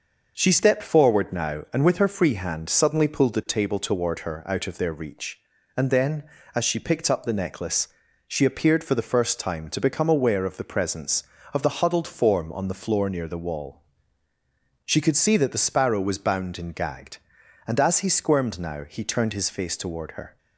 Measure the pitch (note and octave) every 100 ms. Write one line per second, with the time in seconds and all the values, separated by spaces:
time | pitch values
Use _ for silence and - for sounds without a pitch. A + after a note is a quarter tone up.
0 | _ _ _ - F#3+ - G#3+ G#3+ - D#3+
1 | C3+ G#2 F#2 F2+ D#2 D2+ - B2+ D3+ F3
2 | G3 - E3 G2 F#2 D#2+ E2 - D#3 D#3
3 | D3+ D3 C3 G#2+ - A2 G2+ G2+ - F#2+
4 | F2 E2 - D#2+ - F#2 - - F2+ D2+
5 | D#2 - - - _ _ _ - C3+ B2+
6 | C3+ D#3 - - - A#2+ - A2 - E3
7 | - C3 B2 G#2 E2+ - E2+ - - _
8 | _ _ _ - C3+ - D#3+ D#3+ - A#2+
9 | - B2 A#2 - F#2 E2 D#2+ - C3 -
10 | D#3+ D#3 B2 G2 F#2 - - G#2 F2 E2
11 | D2 - - _ - C#3+ C#3+ - E3+ E3+
12 | E3 - A#2 F#2+ D#2+ F2+ F#2+ F#2 - G#2+
13 | G2 F2+ E2 E2+ F2 D#2 C#2 - _ _
14 | _ _ _ _ _ _ _ _ - D#3
15 | D#3+ C#3+ - G#3+ C3 A2 - C#3+ C3 G#2
16 | G2 G2 A2 F#2+ F#2 F2+ E2+ E2+ E2 C2
17 | - - _ _ _ _ - A#2 D3+ E3+
18 | G3 - - C#3+ B2 F2 E2+ D2+ D2 -
19 | G#2+ - A2+ G2+ F2+ - F2 - F#2 E2
20 | D#2 - - _ _